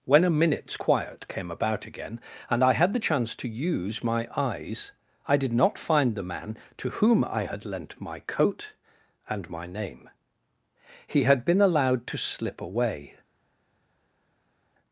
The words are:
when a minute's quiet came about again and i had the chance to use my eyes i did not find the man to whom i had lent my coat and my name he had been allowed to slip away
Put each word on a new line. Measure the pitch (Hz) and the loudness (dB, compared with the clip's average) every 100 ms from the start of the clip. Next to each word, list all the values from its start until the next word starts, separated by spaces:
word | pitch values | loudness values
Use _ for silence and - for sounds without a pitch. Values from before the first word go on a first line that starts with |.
when | - 143 | 6 4
a | 180 | 6
minute's | 151 165 120 - | 4 4 2 -4
quiet | - - 127 82 - - | -4 2 2 0 -10 -8
came | - 90 | -6 -6
about | 82 110 110 | -2 -2 -2
again | - 78 80 - - - - | -6 -10 -10 -10 -12 -20 -2
and | 120 | 2
i | 127 | 4
had | 110 185 | 4 2
the | 208 | 2
chance | - 147 113 - | 0 0 0 -4
to | 117 | -6
use | 110 165 127 95 113 | -4 -2 -2 -2 -2
my | 117 117 117 | 0 -2 -2
eyes | - 135 82 80 110 - _ _ _ | -2 -2 -2 -6 -6 -8 _ _ _
i | - 143 | 0 2
did | 135 | 2
not | 117 - - | 2 2 2
find | - 156 127 | 0 2 2
the | 104 | 0
man | 90 82 87 107 - - | -4 -6 -8 -10 -14 -8
to | 120 | -8
whom | - 220 208 | 0 4 4
i | - 113 | 2 -2
had | 98 - | -4 -6
lent | 104 95 78 - | -6 -8 -10 -12
my | 90 82 | -10 -10
coat | - - 196 - - _ _ _ _ _ - | -8 0 0 0 -14 _ _ _ _ _ -6
and | 107 - | -6 -6
my | 82 87 | -8 -8
name | 98 95 64 - _ _ _ _ _ _ _ - - - | -6 -6 -8 -20 _ _ _ _ _ _ _ -20 -20 -2
he | 147 | 2
had | 123 135 | 4 4
been | 117 185 | 4 4
allowed | 202 160 131 127 - | 4 4 2 0 -2
to | - | -6
slip | - - 113 - | -6 -4 -6 -6
away | 87 104 120 78 71 - _ _ _ _ _ _ _ _ _ _ _ _ _ _ _ _ _ | -6 -2 -2 -2 -10 -20 _ _ _ _ _ _ _ _ _ _ _ _ _ _ _ _ _